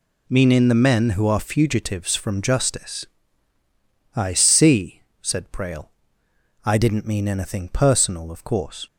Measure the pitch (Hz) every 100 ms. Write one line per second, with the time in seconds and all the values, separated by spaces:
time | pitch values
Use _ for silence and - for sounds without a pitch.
0 | _ _ _ 127 131 127 123 117 135 117
1 | 117 92 107 104 - 147 151 117 - 92
2 | - - 117 98 95 127 - - - -
3 | - _ _ _ _ _ _ _ _ _
4 | _ - 95 90 - - 156 117 80 _
5 | _ _ - 95 - - 90 80 - _
6 | _ _ _ _ _ _ 113 107 117 107
7 | 110 104 101 98 90 104 90 - 139 131
8 | - 85 82 82 - 107 80 - -